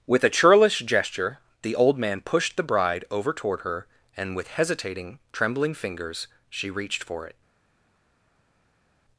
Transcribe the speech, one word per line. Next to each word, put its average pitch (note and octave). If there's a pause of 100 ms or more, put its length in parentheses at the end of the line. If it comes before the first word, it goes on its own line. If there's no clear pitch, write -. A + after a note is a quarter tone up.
With B2
a A#2+
churlish G3+
gesture A2 (220)
the A2+
old C3
man G#2
pushed -
the F#3
bride F#2
over G#2
toward G2
her F2 (300)
and F#2+
with F#2
hesitating, G2+ (120)
trembling C3+
fingers E2+ (220)
she -
reached G2+
for E2
it. - (1800)